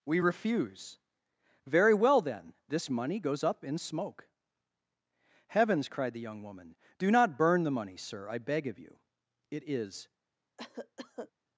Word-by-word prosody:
"We 160 Hz, +4 st, +1 dB
refuse." 175 Hz, -, -1 dB, 0.7 s
"Very 180 Hz, +10 st, +7 dB
well, 245 Hz, +5 st, +6 dB
then; 125 Hz, -, -8 dB
this 155 Hz, +1 st, -3 dB
money 130 Hz, -, -3 dB
goes 145 Hz, -6 st, -3 dB
up -, -, -1 dB
in 150 Hz, +4 st, -5 dB
smoke." 165 Hz, -1 st, -8 dB, 1.2 s
"Heavens!" 200 Hz, -, +2 dB
cried 130 Hz, -5 st, -4 dB
the 115 Hz, -, -10 dB
young 110 Hz, -2 st, -11 dB
woman. 90 Hz, -5 st, -17 dB, 0.2 s
"Do 190 Hz, +1 st, 0 dB
not 240 Hz, +1 st, +5 dB
burn 170 Hz, +2 st, +4 dB
the 150 Hz, -, -1 dB
money, 100 Hz, -8 st, -5 dB
sir, 100 Hz, +4 st, -11 dB
I 115 Hz, -, -5 dB
beg 145 Hz, +4 st, -3 dB
of 110 Hz, -, -9 dB
you!" -, -, -22 dB, 0.5 s
"It 150 Hz, +1 st, -10 dB
is 110 Hz, -10 st, -6 dB
145 Hz, 145 wpm, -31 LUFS, 115-180 Hz, 1.2 s, Very